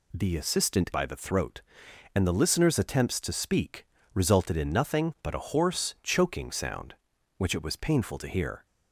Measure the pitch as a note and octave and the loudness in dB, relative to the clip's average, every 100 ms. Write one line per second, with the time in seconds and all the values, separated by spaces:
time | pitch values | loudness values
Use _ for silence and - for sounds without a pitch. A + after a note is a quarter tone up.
0 | _ - G2 D#2+ - - - G2 F2 C#2+ | _ -2 -2 0 -2 0 2 2 0 -2
1 | C#2+ - - F#2+ C#2+ - _ - - - | -4 -6 -2 0 0 -8 _ -20 -20 -20
2 | - G2 F2+ F2+ F3 - E3+ F3+ F#3+ C3+ | -4 2 2 4 2 4 4 4 0 2
3 | A#2+ - - - - F3+ - - _ _ | 0 -2 -6 -6 0 -2 -2 -10 _ _
4 | _ G2+ F2+ G2 - D#2+ C#2+ F#2 C#3+ D3+ | _ 0 6 4 4 -2 0 0 0 0
5 | D#3+ - - - - C#3+ F3+ - - - | -2 -4 -6 -6 -2 0 0 -2 -6 -8
6 | - - F3+ F#2 B1+ - B1 G1+ - - | -2 2 2 0 -8 -6 -6 -8 -12 -18
7 | _ _ _ _ F#2+ F2 D#2 - - D3+ | _ _ _ _ -2 -2 -4 -6 0 0
8 | - C#2 D2 F#2+ E2 - _ _ _ | 0 -8 -4 -4 -4 -6 _ _ _